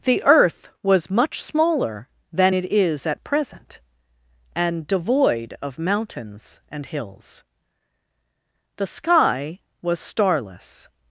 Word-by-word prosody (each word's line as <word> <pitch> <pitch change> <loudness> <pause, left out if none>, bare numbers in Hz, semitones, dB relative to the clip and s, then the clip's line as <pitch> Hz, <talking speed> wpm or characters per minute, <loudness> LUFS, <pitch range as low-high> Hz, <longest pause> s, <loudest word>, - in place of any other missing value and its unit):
The 255 -1 +2
earth 285 - +5
was 190 -3 +2
much 245 +9 +1
smaller 300 - 0 0.2
than 185 +2 +4
it 185 -1 0
is 175 -7 +1
at 150 - -3
present, 290 -1 -4 0.7
and 170 -3 -1
devoid 185 - +1
of 140 -1 -8
mountains 165 - -4
and 145 -1 -8
hills. 120 - -9 1.3
The 200 - -2
sky 185 - +2 0.2
was 175 -1 -1
starless. 145 - -2
175 Hz, 110 wpm, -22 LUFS, 145-215 Hz, 1.3 s, earth